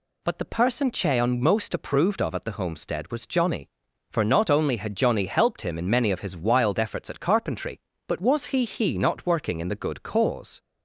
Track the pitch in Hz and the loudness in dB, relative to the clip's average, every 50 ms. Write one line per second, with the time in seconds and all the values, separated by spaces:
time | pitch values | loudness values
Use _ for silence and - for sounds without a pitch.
0 | _ _ _ _ _ 170 175 - 165 _ - - 240 262 - - 285 254 - - | _ _ _ _ _ -6 -6 -6 -8 _ 0 2 2 2 2 0 -2 -2 0 0
1 | - 165 135 120 120 123 123 120 120 151 202 226 - - 156 - - - - 135 | 0 2 2 2 2 2 2 2 4 4 4 2 0 -2 -4 -4 -2 0 2 4
2 | 165 202 196 - 95 82 85 90 _ 113 101 - 98 85 80 80 - - 80 76 | 4 2 2 0 -2 -2 -2 -4 _ -6 -4 -2 -4 -4 -4 -6 -6 -6 -6 -6
3 | 78 - 80 - - _ - 175 170 180 135 76 67 _ _ _ _ _ _ _ | -4 -6 -6 -6 -6 _ 0 0 2 2 0 -4 -6 _ _ _ _ _ _ _
4 | _ _ - 117 104 107 127 175 220 - 143 156 156 143 127 101 98 107 101 - | _ _ 0 0 2 4 4 4 4 4 2 4 4 2 0 -2 -4 -6 -2 2
5 | 131 123 117 104 95 87 - - 208 247 - - - 92 80 80 85 95 113 123 | 2 2 2 2 0 0 2 2 2 2 0 -2 -6 -4 -4 -2 0 0 2 2
6 | 120 104 95 - - 95 92 85 82 107 120 131 120 107 98 - 113 - - - | 2 0 0 -2 -4 -8 -8 -4 0 2 2 2 2 2 0 0 -2 -2 -4 -8
7 | - - - - - - 202 226 - - 120 - - 76 - _ _ _ _ _ | -8 -8 -12 -6 0 0 0 0 0 -4 -6 -6 -6 -8 -10 _ _ _ _ _
8 | _ - 180 - 175 240 294 294 - - - 262 247 220 - - 226 170 110 90 | _ -6 -6 0 0 0 0 0 -2 -2 0 0 0 -2 -2 -2 0 0 2 2
9 | 104 156 - - - 180 170 156 - - 87 80 85 92 104 - - 87 76 - | 0 0 0 -2 -2 -2 -2 -2 -2 -4 -4 -2 -2 -4 -4 -4 -4 -6 -6 -6
10 | _ - - 226 226 127 73 64 52 - - - _ _ _ _ | _ -4 0 0 0 0 -2 -6 -10 -12 -14 -14 _ _ _ _